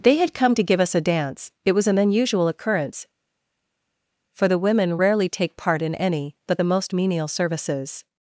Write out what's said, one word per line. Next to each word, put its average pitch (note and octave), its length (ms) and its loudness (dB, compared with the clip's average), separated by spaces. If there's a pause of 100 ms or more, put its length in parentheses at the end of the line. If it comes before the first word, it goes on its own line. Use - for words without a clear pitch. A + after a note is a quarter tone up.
They C4+ 140 6
had E4+ 160 0
come B3 220 2
to A3 80 0
give F#3 160 2
us F#3 160 0
a E3+ 60 2
dance. D#3 500 -4 (120)
It F#3 100 2
was G3+ 120 2
an G3 140 2
unusual G3+ 480 2
occurrence, E3 580 -4 (1300)
for G3 120 0
the F3+ 120 2
women F#3 400 2
rarely G3 320 2
take - 280 -4
part E3 240 -2
in D#3+ 140 -2
any D3+ 400 -4 (140)
but F3+ 100 0
the F3+ 80 -2
most F#3 320 -2
menial F3+ 340 0
services. D3+ 760 -4 (180)